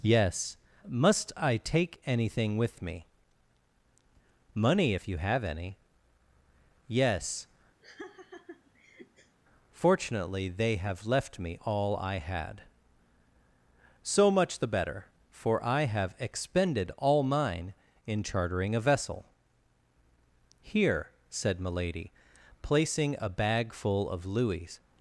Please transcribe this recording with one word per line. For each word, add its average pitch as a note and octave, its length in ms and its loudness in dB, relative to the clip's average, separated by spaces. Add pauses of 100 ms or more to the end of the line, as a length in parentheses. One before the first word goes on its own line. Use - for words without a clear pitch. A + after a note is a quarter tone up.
"Yes. G#2+ 560 2 (300)
Must D#3+ 500 2
I C3 200 2
take E3 500 0
anything A2+ 500 0
with A2+ 240 -2
me?" F2 240 -8 (1500)
"Money, B2+ 400 2
if - 160 -4
you F2+ 80 -4
have G#2+ 260 -2
any." F2 340 -6 (1080)
"Yes; A2+ 600 0 (2250)
fortunately G2 760 0
they A2 260 2
have G2 320 -4
left B2+ 320 0
me E2+ 220 -6
all G#2 360 0
I F#2+ 200 -4
had." F2+ 460 -6 (1400)
"So G3+ 300 4
much F#3+ 280 2
the C3 80 0
better, G2+ 380 -2 (240)
for - 340 -2
I C3+ 200 0
have G#2 340 -2
expended C3 800 -2
all C#3+ 240 4
mine A#2+ 520 -2 (320)
in G#2+ 180 -2
chartering F#2 500 0
a A#2 80 0
vessel." - 480 0 (1300)
"Here!" C#3 500 0 (180)
said F#2+ 300 -2
Milady, F2 540 -4 (480)
placing D3 580 0
a G#2+ 100 -4
bag A2 440 0
full G2+ 360 0
of F2+ 160 -6
louis G2 540 -2 (220)